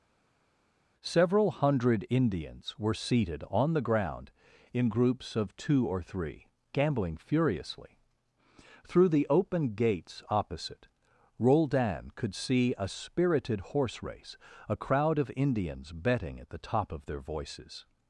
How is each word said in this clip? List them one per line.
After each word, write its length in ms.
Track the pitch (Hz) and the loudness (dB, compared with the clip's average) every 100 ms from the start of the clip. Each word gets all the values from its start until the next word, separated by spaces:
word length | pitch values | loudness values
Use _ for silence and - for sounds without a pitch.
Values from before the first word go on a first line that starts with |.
| _ _ _ _ _ _ _ _ _ _ | _ _ _ _ _ _ _ _ _ _
Several 500 | - 165 175 208 208 | 0 2 4 4 2
hundred 560 | - 143 139 120 113 - | 2 2 4 4 2 2
Indians 680 | 123 123 92 69 64 - - | 2 2 0 -6 -10 -14 -4
were 160 | 107 | -2
seated 480 | 107 - 123 90 76 - | -2 0 0 0 -4 -2
on 260 | 95 147 | 0 2
the 80 | 160 | 0
ground 480 | 113 110 90 64 - _ _ - _ | 2 0 0 -6 -14 _ _ -20 _
in 160 | 120 123 | 0 2
groups 460 | 104 123 131 - | 4 2 2 -4
of 200 | 117 101 | -4 -4
two 320 | - - 139 101 | -6 2 2 2
or 140 | 92 | -2
three, 460 | 85 95 78 - _ _ _ | -4 -4 -4 -8 _ _ _
gambling 440 | - 147 127 90 78 | -2 0 0 -2 -4
furiously. 840 | - 151 160 85 - - - _ _ _ _ _ _ - - - - | -2 2 2 0 -6 -14 -18 _ _ _ _ _ _ -20 -20 -20 2
Through 220 | 175 185 | 6 6
the 180 | 151 - | 4 4
open 460 | 151 196 175 139 | 2 2 0 -2
gates 480 | 104 113 92 - - - | 2 2 2 -4 -20 -2
opposite, 580 | 107 - 80 - - - _ _ _ _ - | -2 -2 -8 -10 -14 -20 _ _ _ _ 0
Roldan 760 | 117 151 151 135 113 71 64 - | 4 4 4 2 0 -2 -8 -6
could 180 | 110 | -6
see 400 | - - 127 123 - | -6 0 2 2 0
a 100 | 98 | -6
spirited 720 | - - - 175 151 - 104 | -6 -8 0 2 2 0 -4
horse 420 | - 143 127 - | -2 -2 -2 -4
race, 360 | 69 53 - - - - - | -12 -12 -18 -20 -20 -18 -6
a 60 | 107 | -6
crowd 420 | - 139 156 151 | 0 0 2 0
of 140 | 131 - | -2 -2
Indians 560 | 139 110 85 67 71 | 0 0 -2 -6 -12
betting 480 | 82 90 123 78 64 | -4 0 0 -2 -10
at 100 | 60 | -14
the 80 | 82 | -14
top 340 | - 110 95 | -4 -4 -4
of 140 | 78 - | -8 -8
their 140 | 71 | -8
voices. 680 | 69 78 71 - 71 - _ _ | -6 -6 -8 -14 -16 -18 _ _